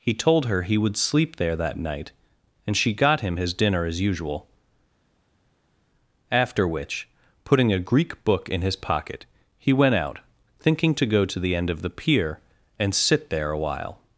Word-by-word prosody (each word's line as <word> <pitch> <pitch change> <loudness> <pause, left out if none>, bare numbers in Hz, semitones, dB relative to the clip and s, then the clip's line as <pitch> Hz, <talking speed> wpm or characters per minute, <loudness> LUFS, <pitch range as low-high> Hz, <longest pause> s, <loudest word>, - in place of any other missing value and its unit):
He 120 - 0
told 160 +1 +3
her 95 -5 0
he 105 +3 +1
would 105 -1 -1
sleep 155 +8 +2
there 85 -1 -1
that 80 0 -4
night, 75 -2 -7 0.5
and 105 - -2
she 115 +4 +3
got 140 +7 +3
him 90 -5 -3
his 90 -1 -2
dinner 90 -3 +1
as 85 +2 -4
usual; 85 -7 -3 1.8
after 125 -5 +2
which, 80 -4 -5 0.3
putting 130 -7 +4
a 90 -1 -2
Greek 135 - 0
book - - +1
in 95 -2 -3
his 95 0 -1
pocket, - - -5 0.3
he 135 - +3
went 135 -3 +5
out, 75 -7 -3 0.4
thinking 160 -1 +3
to 140 - +1
go 105 -3 +3
to 95 -1 -6
the 90 -1 0
end 85 0 -2
of 80 -3 -4
the - - -4
pier 75 0 0 0.4
and 100 -1 0
sit 155 -1 +3
there 75 -1 -2
a 75 - -4
while. 75 -2 -6
100 Hz, 180 wpm, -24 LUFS, 85-125 Hz, 1.8 s, went